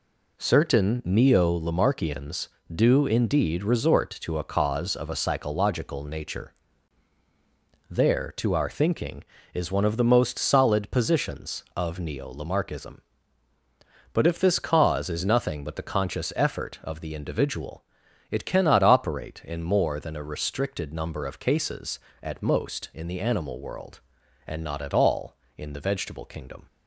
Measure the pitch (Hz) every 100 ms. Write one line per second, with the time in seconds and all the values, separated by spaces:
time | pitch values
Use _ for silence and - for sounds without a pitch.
0 | _ _ _ _ - 127 170 113 95 120
1 | 92 101 135 104 87 85 80 82 113 -
2 | 82 71 71 - - _ _ 82 117 135
3 | 135 117 113 147 87 85 101 120 139 113
4 | - - - 78 73 - 73 69 90 -
5 | 76 78 - 73 73 76 101 87 76 71
6 | 73 78 78 - - _ _ _ _ _
7 | _ _ _ _ _ _ _ _ _ 92
8 | 143 87 67 - 107 85 73 - 160 -
9 | 71 67 - - _ 87 85 98 104 110
10 | 120 123 123 - - 135 131 107 98 131
11 | 117 165 - 76 - - _ - 87 92
12 | 82 67 67 65 78 98 95 71 - -
13 | _ _ _ _ _ _ _ _ _ _
14 | _ - 147 165 185 - - 160 113 69
15 | 78 85 95 117 - 76 78 - - 98
16 | 95 85 - - 147 - 65 - - 78
17 | 82 76 73 78 143 82 71 - _ _
18 | _ _ _ 107 - 190 180 113 95 127
19 | - 71 57 - - 85 82 101 82 73
20 | 82 76 73 76 - - 135 - 78 80
21 | 80 76 69 - - 156 - - - -
22 | _ _ - - 110 131 - - - 69
23 | 85 87 107 104 73 64 67 57 50 -
24 | _ _ _ _ - 78 80 71 71 107
25 | 127 53 - _ _ - 76 73 98 101
26 | - - - 76 64 - - _